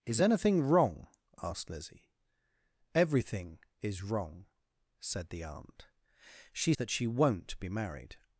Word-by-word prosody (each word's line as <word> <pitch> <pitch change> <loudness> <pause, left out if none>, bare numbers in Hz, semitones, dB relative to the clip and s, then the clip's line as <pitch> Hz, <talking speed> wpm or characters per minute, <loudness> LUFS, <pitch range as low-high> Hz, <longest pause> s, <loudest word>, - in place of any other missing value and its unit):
"Is 115 -1 0
anything 205 -3 +5
wrong?" 140 - +4 0.3
asked - - -6
Lizzie. - - -13 0.8
"Everything 120 - +1 0.2
is 100 -3 -5
wrong," 100 -4 -5 0.5
said 85 - -5
the 85 -1 -9
aunt. 75 -3 -14 0.6
"She 160 - +2
that 125 -5 -5
she 120 - +1
won't 120 - +1
be 95 - -8
married." 95 -11 -7
110 Hz, 120 wpm, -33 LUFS, 90-145 Hz, 0.8 s, anything